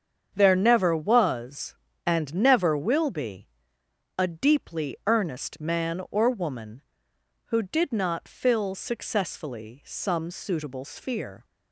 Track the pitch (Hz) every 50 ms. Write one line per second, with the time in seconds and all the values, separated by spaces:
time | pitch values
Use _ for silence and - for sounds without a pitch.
0 | _ _ _ _ _ _ _ 190 202 190 185 185 196 233 240 220 185 175 165 156
1 | 151 190 233 247 208 160 131 120 120 127 143 - - - - _ _ _ _ _
2 | _ 170 170 165 156 131 151 180 226 277 269 214 180 165 151 147 147 196 269 311
3 | 330 285 175 156 131 110 95 95 104 _ _ _ _ _ _ _ _ _ _ _
4 | _ _ _ - 185 180 165 160 - 285 302 - _ - 165 165 151 143 - -
5 | _ 202 233 226 196 160 127 - - - - - 151 160 170 170 165 165 170 180
6 | - - - 208 226 247 247 196 180 151 131 120 110 107 110 135 _ _ _ _
7 | _ _ _ _ _ _ _ _ _ _ 226 226 208 - - 311 339 - 240 208
8 | 196 175 170 - _ - - - - 254 240 220 208 190 190 - - - 240 -
9 | - - - 214 185 - - - - 143 123 110 110 107 120 143 _ - - -
10 | - 202 175 165 160 170 175 - - - 185 156 151 139 135 127 139 - - -
11 | - 269 254 202 139 101 95 101 _ _ _ _ _ _